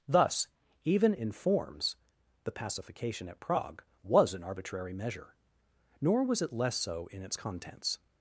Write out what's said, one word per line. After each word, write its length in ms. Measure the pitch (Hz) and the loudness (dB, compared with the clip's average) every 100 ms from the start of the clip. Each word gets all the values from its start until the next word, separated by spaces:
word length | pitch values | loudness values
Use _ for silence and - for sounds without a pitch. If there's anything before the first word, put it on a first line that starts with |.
| - | 4
Thus, 400 | 175 143 - - _ _ _ | 4 6 2 -6 _ _ _
even 300 | 156 190 220 | 2 4 4
in 200 | 180 110 | 4 -4
forms, 640 | - 180 196 - 76 - - _ _ _ _ | -2 0 2 0 -6 -6 -6 _ _ _ _
the 80 | - | -10
pacification 760 | - 107 - - - 120 107 90 | -6 -6 -6 -10 -6 -6 -4 -10
at 120 | 87 | -10
Prague 440 | - 180 - 80 _ _ | -2 -2 -2 -14 _ _
was 320 | 92 175 156 | 4 6 6
an 100 | 95 | 0
arbitrary 500 | 87 95 - 95 92 | -6 -6 -6 -6 -6
measure; 420 | 92 113 - - _ _ _ _ _ _ _ | -4 -6 -6 -14 _ _ _ _ _ _ _
nor 240 | 147 233 | 2 4
was 180 | 262 240 | 4 0
it 120 | 170 | 0
less 220 | 117 123 - | 0 0 0
so 320 | - 85 87 | -4 -4 -6
in 140 | 98 | -10
its 140 | 95 | -8
contents. 680 | - 113 90 - - - - _ _ | -6 -4 -6 -8 -8 -6 -6 _ _